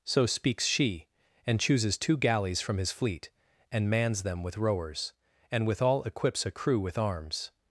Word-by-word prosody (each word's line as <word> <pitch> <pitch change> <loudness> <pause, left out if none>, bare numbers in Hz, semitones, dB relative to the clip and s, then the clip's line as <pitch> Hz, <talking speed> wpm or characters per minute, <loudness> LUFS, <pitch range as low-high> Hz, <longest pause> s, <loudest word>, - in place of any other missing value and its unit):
So 135 -3 +4
speaks 125 +2 +1
she, 95 - +2 0.4
and 115 -2 +2
chooses 110 -6 +3
two 160 -1 +2
galleys 100 -8 +2
from 110 -4 -2
his 95 -1 0
fleet, 105 - -4 0.4
and 105 -2 0
mans 115 -2 +2
them 90 -3 -4
with 90 +3 -7
rowers, 95 -9 -2 0.4
and 115 -2 +1
withal 125 +5 +3
equips - - -1
a - - -3
crew 135 -6 +1
with 95 -3 -5
arms. 85 -8 -3
110 Hz, 170 wpm, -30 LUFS, 90-120 Hz, 0.4 s, So